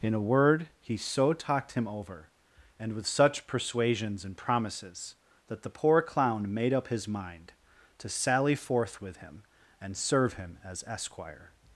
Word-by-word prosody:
In 110 0 0
a - - 0
word, 140 +9 +4
he 115 - -5
so 135 +6 +2
talked 145 -4 -2
him 120 -3 -2
over, 95 -7 -11 0.5
and 110 0 -6
with 110 -1 -8
such 145 0 +4
persuasions 115 -5 -1
and 95 -1 -11
promises, 100 -6 -4 0.3
that - - -10
the - - -9
poor 160 +2 +5
clown 115 -10 0
made 115 +5 0
up 130 - 0
his 115 -5 -4
mind 90 -5 -9 0.5
to - - -11
sally 135 +3 +3
forth 120 -6 -2
with 95 -5 -13
him - - -19 0.4
and 95 0 -11
serve 125 +5 +2
him 90 -2 -13
as 90 -2 -9
esquire. - - -10
110 Hz, 165 wpm, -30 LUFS, 100-135 Hz, 0.5 s, poor